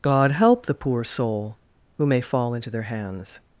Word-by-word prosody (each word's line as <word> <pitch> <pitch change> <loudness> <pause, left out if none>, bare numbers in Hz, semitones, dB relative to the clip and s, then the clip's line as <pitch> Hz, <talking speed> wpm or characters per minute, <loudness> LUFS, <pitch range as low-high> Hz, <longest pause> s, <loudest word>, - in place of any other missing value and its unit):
God 140 -1 +4
help 230 +9 +5
the 145 - 0
poor 130 -4 -3
soul 110 -2 -4 0.4
who 150 - +2
may 130 -3 +3
fall 125 -1 -2
into 120 +1 -8
their 115 -1 -5
hands! 100 -4 -9
120 Hz, 185 wpm, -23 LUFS, 110-140 Hz, 0.4 s, help